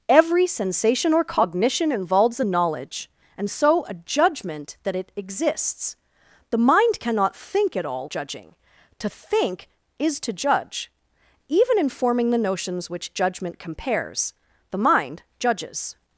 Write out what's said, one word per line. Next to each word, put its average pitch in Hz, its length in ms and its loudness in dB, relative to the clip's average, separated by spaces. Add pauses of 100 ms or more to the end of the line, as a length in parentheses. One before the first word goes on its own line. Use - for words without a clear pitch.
Every 330 380 6
sensation 226 640 0
or 320 100 4
cognition 226 680 0
involves 202 480 2
a 269 60 0
knowledge 175 640 -2 (280)
and 202 120 -4
so 311 380 2
a 226 60 -10
judgment 175 880 -2
that 190 120 -4
it 185 200 -6
exists. - 800 -4 (540)
The 233 80 -2
mind 339 420 4
cannot 214 360 0
think - 400 -2
at 175 100 -4
all 131 240 -8
judging; 139 460 -10 (440)
to 208 120 -4
think - 580 -2 (300)
is 294 220 -2
to - 120 -6
judge. - 580 -2 (580)
Even 440 300 4
in 294 120 2
forming 240 400 2
the 240 80 2
notions 185 520 -2
which - 240 -8
judgment 185 460 -2
compares, 160 760 -6 (360)
the 185 80 -6
mind 214 460 0 (160)
judges. - 560 -4 (220)